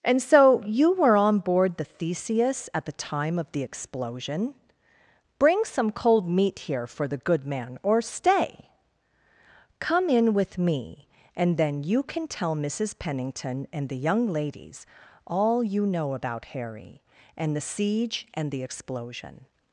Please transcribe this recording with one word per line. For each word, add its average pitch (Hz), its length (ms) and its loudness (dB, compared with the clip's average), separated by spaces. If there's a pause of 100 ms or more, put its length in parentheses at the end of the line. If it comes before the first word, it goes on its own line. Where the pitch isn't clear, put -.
'And 254 180 2
so 269 440 8
you 269 280 4
were 302 220 6
on 208 240 4
board 180 380 2
the 156 60 -6
Theseus 220 880 -2
at - 140 -4
the 147 80 -8
time 156 460 -4
of 160 120 -6
the 143 120 -4
explosion? 127 920 -6 (840)
Bring 370 260 4
some 220 260 -2
cold 220 380 2
meat 185 300 2
here 123 280 -6
for 147 200 -4
the 139 100 -4
good 143 280 0
man 127 380 -8
or 220 180 2
stay! - 680 0 (1080)
Come 359 300 0
in 233 240 4
with 196 260 0
me, 147 480 -2 (280)
and 175 220 2
then 147 260 0
you 214 200 0
can 330 240 -6
tell 165 280 -4
Missus 151 380 -4
Pennington 135 800 -6
and 143 160 -4
the 131 80 -6
young 185 340 0
ladies 147 540 -6 (400)
all 220 380 0
you 208 240 0
know 160 280 0
about 117 300 -6
Harry, 110 580 -10 (340)
and 156 180 -2
the 147 60 -2
siege, 214 720 -2
and 151 180 -4
the 131 120 -4
explosion.' 120 840 -10 (260)